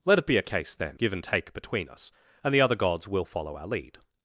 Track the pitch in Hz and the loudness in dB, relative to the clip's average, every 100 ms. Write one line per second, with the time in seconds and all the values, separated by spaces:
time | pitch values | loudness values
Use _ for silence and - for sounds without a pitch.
0 | 185 196 156 113 - 95 76 - 78 - | 6 4 6 2 2 -4 -4 -6 -6 -2
1 | 113 95 - 95 - - - 110 76 - | -2 -2 -2 -4 -4 -16 -6 -6 -6 -12
2 | - _ _ _ 143 139 131 113 95 85 | -14 _ _ _ 0 4 4 4 0 0
3 | - 98 85 - 76 73 85 110 64 - | -2 -4 -2 -8 -8 -10 -6 -8 -8 -20
4 | _ _ | _ _